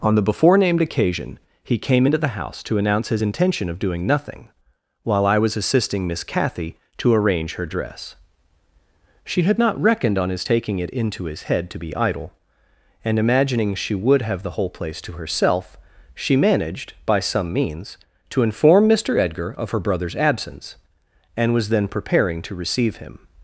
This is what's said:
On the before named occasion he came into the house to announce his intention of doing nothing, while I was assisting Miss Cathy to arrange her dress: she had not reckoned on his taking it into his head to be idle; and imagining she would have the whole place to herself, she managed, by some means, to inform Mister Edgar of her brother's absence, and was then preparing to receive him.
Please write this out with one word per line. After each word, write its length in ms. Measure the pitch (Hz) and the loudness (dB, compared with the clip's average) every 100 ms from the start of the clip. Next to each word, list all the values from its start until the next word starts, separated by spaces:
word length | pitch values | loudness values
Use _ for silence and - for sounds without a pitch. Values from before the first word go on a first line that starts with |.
On 120 | 110 | 4
the 80 | 107 | 4
before 340 | 104 101 165 196 | 2 4 6 6
named 240 | 185 170 | 4 2
occasion 560 | 165 - 95 87 62 - _ _ | 0 0 0 -2 -8 -14 _ _
he 140 | - 117 | -4 -2
came 300 | - 127 131 | 2 4 4
into 120 | 160 | 2
the 160 | 151 | -2
house 300 | 98 65 - | -4 -8 -10
to 140 | - 107 | -4 0
announce 320 | 104 104 110 | 2 0 0
his 140 | 110 | -2
intention 460 | 107 - 180 - 90 | -2 0 0 0 -4
of 120 | 87 | -2
doing 260 | 98 85 92 | -2 -2 0
nothing, 440 | 143 - - 113 _ _ _ _ _ | -2 -2 -16 -20 _ _ _ _ _
while 240 | 113 101 98 | -2 2 4
I 140 | 107 | 4
was 180 | 110 107 | 2 -2
assisting 480 | - 131 - 101 92 | 0 0 0 -2 -2
Miss 180 | 85 | -4
Cathy 540 | - 185 156 - 82 - _ - | -4 -2 -2 -2 -8 -10 _ -2
to 160 | 120 | 2
arrange 420 | 110 104 87 80 - | 4 4 0 -2 -6
her 100 | 85 | -6
dress: 500 | 90 62 - - - _ _ _ _ _ _ _ _ _ _ | -6 -8 -12 -20 -20 _ _ _ _ _ _ _ _ _ _
she 180 | - - | -4 0
had 160 | 170 208 | 2 2
not 240 | 233 - | 2 2
reckoned 380 | 190 226 117 98 | 0 2 0 0
on 100 | 92 | 0
his 160 | 92 | -2
taking 360 | - 117 110 95 | 0 0 2 -4
it 100 | 87 | -2
into 340 | - 113 - 85 | -2 -4 -4 -8
his 120 | 78 | -8
head 260 | - 101 87 | -4 -4 -2
to 100 | 85 | -8
be 160 | 82 | -8
idle; 380 | - 113 82 78 _ _ _ _ _ _ _ | -2 -2 -2 -8 _ _ _ _ _ _ _
and 120 | 113 110 | -2 0
imagining 560 | 110 127 139 120 107 | 2 2 2 0 -2
she 220 | 98 - | -4 -4
would 260 | 101 113 139 | -2 2 2
have 220 | 110 95 | 2 -4
the 160 | 101 - | -4 -4
whole 100 | 95 | -4
place 320 | - 82 80 | -4 -8 -8
to 120 | - | -12
herself, 640 | 85 80 - 175 90 - - - - - | -10 -8 0 2 2 -4 -20 -20 -20 -20
she 220 | - - | -12 0
managed, 600 | 135 196 147 80 98 - - | 2 4 2 0 -6 -12 -8
by 160 | - 101 | 0 0
some 320 | - 110 85 | 0 -2 -2
means, 440 | 107 107 76 101 - _ _ _ | -2 -4 -6 -12 -18 _ _ _
to 120 | - | 0
inform 460 | 113 - 151 190 220 | 0 4 6 6 6
Mister 280 | 220 - 233 | 2 2 0
Edgar 340 | 90 82 87 | 0 -2 -8
of 200 | - - | -6 -4
her 80 | 113 | -2
brother's 380 | 92 90 87 95 | 0 -2 -2 0
absence, 580 | 151 123 - - - - _ _ _ _ _ - | 0 0 -6 -14 -18 -20 _ _ _ _ _ -2
and 160 | 117 | 2
was 160 | 117 104 | 2 2
then 180 | 110 101 | 2 2
preparing 540 | 104 - 156 98 82 | -4 0 0 2 -2
to 120 | - | -8
receive 440 | 87 85 - 117 - | -8 -4 -2 -2 -4
him. 280 | 73 57 - - | -16 -18 -20 -20